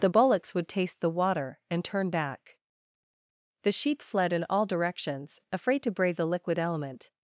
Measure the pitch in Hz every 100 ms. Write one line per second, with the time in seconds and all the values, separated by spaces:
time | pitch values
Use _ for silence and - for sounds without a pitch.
0 | 185 214 262 196 - 180 170 196 185 -
1 | 170 170 185 170 131 - _ 175 - 196
2 | 190 165 143 123 - _ _ _ _ _
3 | _ _ _ _ _ _ 202 208 294 294
4 | - 202 175 170 170 196 214 175 175 -
5 | - 139 143 - _ 185 - 277 247 190
6 | 185 175 165 175 - 165 170 165 139 131
7 | - _